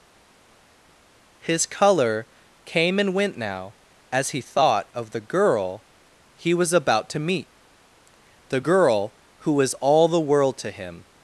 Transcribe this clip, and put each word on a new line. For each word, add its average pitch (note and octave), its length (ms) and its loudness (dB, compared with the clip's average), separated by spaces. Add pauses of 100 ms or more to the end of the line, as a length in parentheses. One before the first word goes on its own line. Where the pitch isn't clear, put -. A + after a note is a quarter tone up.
(1400)
His E3 240 -2
colour B2 640 2 (380)
came F3+ 340 0
and F#3+ 160 0
went G3 200 -2
now G2 380 -8 (380)
as C3+ 180 -2
he C3 120 -6
thought C3 520 0
of A#2 160 -10
the A#2 100 -8
girl A2 640 -2 (520)
he E3+ 180 -2
was E3+ 180 0
about C3+ 380 0
to D3+ 100 -6
meet, E3 300 -6 (1000)
the C3+ 100 -2
girl B2+ 580 2 (220)
who D#3 160 -2
was C3+ 220 2
all D#3 340 4
the E3+ 100 0
world C#3+ 380 0
to G#2+ 140 -10
him. F2+ 340 -14 (180)